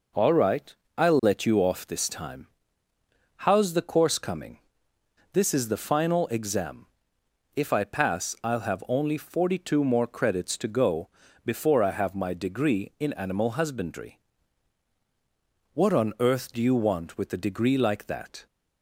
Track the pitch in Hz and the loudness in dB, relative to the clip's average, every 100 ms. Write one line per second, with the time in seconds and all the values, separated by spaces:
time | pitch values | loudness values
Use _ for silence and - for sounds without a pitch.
0 | _ - 117 165 98 135 - _ _ - | _ 2 4 6 4 2 -4 _ _ 0
1 | 170 151 110 95 117 104 90 90 - 82 | 4 6 4 2 2 4 2 0 -8 -6
2 | - - 78 127 - _ _ _ _ _ | -6 -6 -12 -12 -18 _ _ _ _ _
3 | _ _ _ _ - 208 196 165 - 170 | _ _ _ _ 2 4 4 -2 0 2
4 | 160 - - 82 58 60 _ _ _ _ | 2 0 -6 -8 -10 -18 _ _ _ _
5 | _ _ _ 175 202 147 113 104 - 147 | _ _ _ 0 2 0 0 -4 0 0
6 | 165 175 170 117 104 98 80 64 - _ | 2 0 0 -4 -2 -4 -4 -10 -20 _
7 | _ _ _ _ _ - 147 110 101 - | _ _ _ _ _ -6 -2 -2 -2 -2
8 | 143 87 - - 113 120 107 95 - 127 | 0 0 -6 -6 -4 -2 -2 -4 -2 -2
9 | 151 151 - 165 180 185 - 147 139 120 | -2 -4 -4 -2 0 -2 0 0 2 2
10 | 120 - 120 90 - - 110 113 117 80 | 0 0 0 0 -4 -6 -4 0 0 0
11 | 92 _ - _ - 113 156 135 98 92 | -8 _ -20 _ -6 -2 2 4 2 0
12 | 95 98 90 90 95 98 151 101 101 _ | -2 -2 -6 -4 -6 -2 0 0 -4 _
13 | 147 - 95 98 113 117 160 123 85 67 | -6 -4 -4 -2 -2 0 -4 -4 -8 -10
14 | - _ _ _ _ _ _ _ _ _ | -16 _ _ _ _ _ _ _ _ _
15 | _ _ _ _ _ _ _ 139 202 165 | _ _ _ _ _ _ _ 0 2 2
16 | 110 - 123 131 - 117 120 127 107 90 | 0 2 2 2 -4 -2 2 2 2 0
17 | 82 - 98 92 104 95 120 135 113 104 | -6 -8 -6 -4 -4 0 0 2 0 -2
18 | - 71 - - - _ _ _ | -6 -10 -10 -20 -20 _ _ _